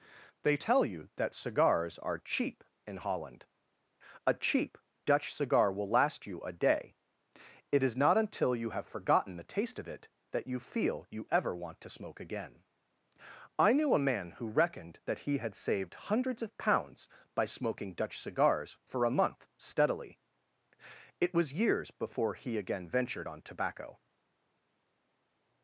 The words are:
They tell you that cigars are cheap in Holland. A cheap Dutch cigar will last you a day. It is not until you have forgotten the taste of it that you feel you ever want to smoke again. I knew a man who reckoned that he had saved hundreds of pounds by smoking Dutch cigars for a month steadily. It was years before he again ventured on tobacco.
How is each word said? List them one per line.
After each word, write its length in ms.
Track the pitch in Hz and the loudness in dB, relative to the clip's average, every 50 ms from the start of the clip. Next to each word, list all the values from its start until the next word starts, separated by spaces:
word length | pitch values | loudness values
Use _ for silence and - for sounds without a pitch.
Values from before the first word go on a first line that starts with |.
| - - - - - - _ _ | -20 -20 -20 -20 -20 -20 _ _
They 160 | - 147 147 | 0 0 0
tell 300 | - - 208 247 277 196 | 0 2 2 4 4 4
you 240 | 117 92 80 78 - _ | 2 -2 -6 -10 -10 _
that 160 | - 117 - - | -4 -4 -2 -4
cigars 680 | - - 127 107 131 160 151 101 85 85 85 - - | -6 -8 -2 2 4 4 4 4 4 2 -2 -4 -6
are 180 | - 90 87 | -4 -4 -4
cheap 460 | 85 _ - - - 247 - - _ - _ _ _ _ | -4 _ -4 -2 -2 -2 -4 -4 _ -20 _ _ _ _
in 80 | - 98 | -10 -10
Holland. 500 | 92 - 104 92 87 78 67 64 - - _ _ _ _ _ _ _ _ _ _ _ - - - - _ | -6 -4 -4 -2 -2 -4 -8 -12 -18 -20 _ _ _ _ _ _ _ _ _ _ _ -20 -20 -20 -2 _
A 80 | - - | -2 0
cheap 440 | - - - - 262 - - - - _ _ _ _ _ | 0 -2 0 2 2 0 0 -6 -20 _ _ _ _ _
Dutch 300 | - 143 147 - - - | 2 2 4 2 -4 -4
cigar 400 | - 147 123 139 123 110 101 95 | -4 0 4 6 6 6 4 4
will 160 | 98 104 98 | 0 0 2
last 360 | 110 123 139 151 - - - | 4 4 4 4 0 -8 -10
you 140 | 104 92 82 | -8 -8 -6
a 140 | - 90 87 | -6 -8 -4
day. 420 | 87 127 135 110 - - - _ _ _ _ _ _ _ _ _ - - - - - _ _ | 2 4 4 4 4 0 -10 _ _ _ _ _ _ _ _ _ -20 -20 -20 -20 -20 _ _
It 140 | - 139 131 | 2 4 4
is 140 | 127 110 | 2 2
not 200 | 123 143 156 185 | 4 4 4 4
until 380 | 214 220 214 - - 156 127 123 | 4 2 0 -2 0 0 0 2
you 140 | 117 117 113 | 0 -2 -2
have 180 | - 107 - | -4 -4 -6
forgotten 480 | - - 104 92 - 151 180 - 98 90 | -6 -10 -6 2 2 2 2 2 -2 -8
the 80 | 87 85 | -10 -10
taste 340 | - - 196 240 226 - | -4 -2 -2 -2 -2 -4
of 120 | - 85 82 | -8 -8 -8
it 180 | 76 - - - _ _ _ _ | -10 -10 -12 -20 _ _ _ _
that 160 | - 120 - | -4 -4 -2
you 100 | 131 127 | -2 -6
feel 480 | 123 - - - 233 196 113 80 76 80 _ | -6 -6 -6 -4 0 0 0 -2 -2 -8 _
you 180 | 107 107 107 _ | -10 -10 -4 _
ever 240 | 156 185 147 113 90 | 0 0 0 0 -4
want 280 | 87 87 85 85 _ | -4 -6 -8 -10 _
to 80 | - | -14
smoke 340 | 101 - - 95 85 - - | -14 -12 -12 -12 -12 -10 -12
again. 440 | 92 85 104 104 92 73 58 82 _ _ _ _ _ _ _ _ _ _ _ _ - - - - - - _ | -10 -8 -6 -8 -8 -10 -14 -20 _ _ _ _ _ _ _ _ _ _ _ _ -20 -20 -18 -18 -20 -8 _
I 160 | - 165 202 | 4 6 6
knew 220 | 254 294 302 294 226 | 6 4 4 4 4
a 120 | 151 139 | 4 4
man 260 | 135 123 101 87 87 | 2 2 0 -4 -8
who 160 | - - 120 110 | -8 -6 -6 0
reckoned 500 | 110 143 165 170 - - 82 85 82 - _ | 4 4 2 2 0 -12 -12 -12 -14 -10 _
that 140 | - 110 - | -4 -4 -2
he 180 | - 147 143 127 | -2 -2 -2 0
had 160 | 110 110 98 | -2 -4 -6
saved 400 | - - - 110 98 95 87 - | -4 0 0 0 0 0 -4 -8
hundreds 480 | - - - 208 247 247 262 247 - | -16 -4 -2 0 0 0 -2 -4 -4
of 120 | 233 208 _ - | -8 -10 _ -4
pounds 500 | - 220 185 113 76 69 - - - _ - - - _ _ | 0 2 2 2 0 -4 -14 -18 -20 _ -20 -20 -20 _ _
by 120 | - 113 | -2 -2
smoking 480 | 107 - - 120 117 107 - 107 98 90 | -2 -2 -2 -2 -2 -2 -2 -6 -8 -4
Dutch 240 | - 110 107 - - | -4 -4 -4 -4 -10
cigars 580 | - 101 90 131 143 147 98 76 76 - - _ _ | -10 -6 0 4 4 4 4 2 -2 -8 -14 _ _
for 180 | _ - 127 | _ 0 0
a 140 | 120 117 123 | 2 2 4
month 300 | 165 185 104 - _ - _ _ | 2 2 0 -2 _ -20 _ _
steadily. 600 | _ - - - - 147 135 104 80 71 - - _ _ _ _ _ _ _ _ _ _ _ _ _ - - - - - - _ _ | _ -14 -6 2 2 2 2 2 -4 -6 -12 -14 _ _ _ _ _ _ _ _ _ _ _ _ _ -20 -20 -20 -20 -20 -20 _ _
It 140 | 175 175 | -2 2
was 240 | - 165 170 131 131 | 2 2 0 2 0
years 320 | 165 233 226 139 90 78 - | 0 2 2 2 2 0 -8
before 460 | _ _ 117 107 - - 113 107 98 | _ _ -6 -4 0 0 0 0 0
he 240 | - - 127 113 107 | -4 -6 -2 -2 -2
again 280 | 95 104 107 95 90 | -2 -2 -4 -4 -4
ventured 420 | 82 98 127 123 120 - 92 82 | -2 0 0 0 0 -4 -6 -6
on 160 | 82 78 76 - | -8 -8 -10 -12
tobacco. 580 | - 92 - 101 90 - - - - - _ _ _ _ _ _ _ _ _ _ _ _ _ _ _ _ _ _ _ _ _ _ _ _ _ _ _ _ _ _ _ _ _ | -14 -6 -4 -4 -4 -4 -8 -14 -14 -14 _ _ _ _ _ _ _ _ _ _ _ _ _ _ _ _ _ _ _ _ _ _ _ _ _ _ _ _ _ _ _ _ _